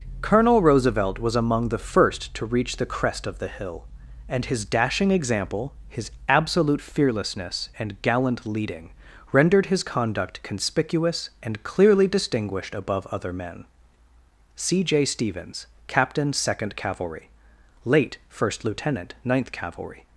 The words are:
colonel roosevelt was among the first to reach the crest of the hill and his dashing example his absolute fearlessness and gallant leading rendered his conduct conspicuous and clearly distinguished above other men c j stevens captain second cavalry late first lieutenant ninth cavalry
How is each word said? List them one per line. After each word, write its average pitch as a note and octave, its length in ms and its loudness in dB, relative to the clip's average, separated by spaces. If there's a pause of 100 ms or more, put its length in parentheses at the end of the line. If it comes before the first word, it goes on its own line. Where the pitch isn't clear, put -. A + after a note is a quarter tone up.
(200)
colonel A3+ 400 4
roosevelt B2 580 4
was A2+ 160 0
among A#2 340 2
the A2 80 -2
first - 580 2
to - 100 -6
reach A#2+ 320 0
the B2+ 80 -2
crest - 400 -4
of F#2+ 140 -6
the F#2+ 80 -4
hill F2 380 -10 (440)
and B2+ 160 -2
his A2+ 200 -4
dashing C3 460 2
example A#2+ 640 -2 (140)
his - 240 -10 (160)
absolute D3 540 4
fearlessness G#2+ 1000 -2
and G#2 240 -6
gallant A#2+ 440 2
leading G#2 440 -6 (420)
rendered F3 340 6
his F#3 180 0
conduct G#2+ 580 -4
conspicuous D#3+ 880 -2 (120)
and A2 220 -6
clearly G3 440 6
distinguished G#2+ 680 -2
above G2 340 -4
other F#2 240 -6
men F2+ 320 -10 (920)
c F#3 260 0
j D3 240 2
stevens G2 600 -6 (200)
captain C#3+ 460 0
second G#2+ 440 -4
cavalry F2+ 540 -6 (540)
late B2+ 340 2 (100)
first - 360 -4
lieutenant A2 500 -4 (100)
ninth B2 280 0
cavalry F2 520 -10 (120)